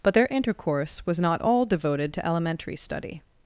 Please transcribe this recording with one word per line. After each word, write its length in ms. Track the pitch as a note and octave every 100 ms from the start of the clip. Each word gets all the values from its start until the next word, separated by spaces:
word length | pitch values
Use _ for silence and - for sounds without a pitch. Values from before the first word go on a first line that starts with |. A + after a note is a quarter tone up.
But 100 | G3+
their 140 | A3 B3
intercourse 760 | C4+ B3+ G3+ - C#3+ D3 -
was 140 | - E3+
not 220 | F3 E3+
all 240 | - B3
devoted 480 | A#3+ F3 D3 C#3+ D3
to 120 | E3+
elementary 500 | E3 E3 E3 D#3+ -
study. 480 | - - D3 - D#3 _ _